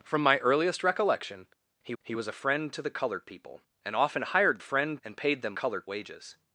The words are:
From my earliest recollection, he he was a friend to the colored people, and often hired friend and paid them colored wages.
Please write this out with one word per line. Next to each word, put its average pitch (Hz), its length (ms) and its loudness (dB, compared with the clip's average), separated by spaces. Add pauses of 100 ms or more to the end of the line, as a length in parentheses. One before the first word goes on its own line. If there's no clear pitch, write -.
From 151 180 0
my 139 180 6
earliest 156 440 2
recollection, 180 640 0 (340)
he 120 200 -8
he 117 140 -6
was 113 120 -4
a 104 60 -8
friend 147 400 -2
to 151 100 -10
the 147 80 -4
colored 104 360 -4
people, 69 340 -18 (240)
and 107 100 -2
often 131 280 2
hired 170 380 2
friend 143 440 -2
and 107 120 -12
paid 143 260 -2
them 104 140 -6
colored 98 340 -4
wages. 95 500 -10 (180)